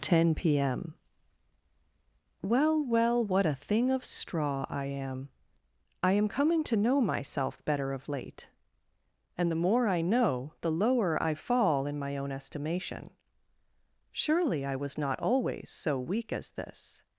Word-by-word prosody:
Ten 165 -2 +5
P 155 -2 +2
M 140 +4 -2 1.5
Well, 300 +9 +3
well, 235 -1 +3
what 195 -2 +2
a 155 - +2
thing 215 - +1
of 260 -1 0
straw 145 -5 -1
I 140 - -4
am! 135 -1 -6 0.7
I 185 +1 +4
am 205 +1 +3
coming 305 +8 +2
to 245 - 0
know 240 +7 +3
myself 140 - -2
better 140 -2 0
of 135 +2 -8
late, 140 -3 -7 0.9
and 175 -1 +1
the 165 0 -1
more 225 +7 +3
I 180 -4 +2
know 165 - +1
the 165 - 0
lower 200 -1 +2
I 160 -1 0
fall 155 - +1
in 145 0 -4
my 140 0 -4
own 140 0 -4
estimation. 150 +6 -5 1.0
Surely 305 - +1
I 140 0 -2
was 140 +2 -4
not 140 -3 -1
always 255 +1 0
so 145 -6 +1
weak 215 - -4
as - - -4
this. - - -9
165 Hz, 150 wpm, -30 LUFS, 140-230 Hz, 1.5 s, Ten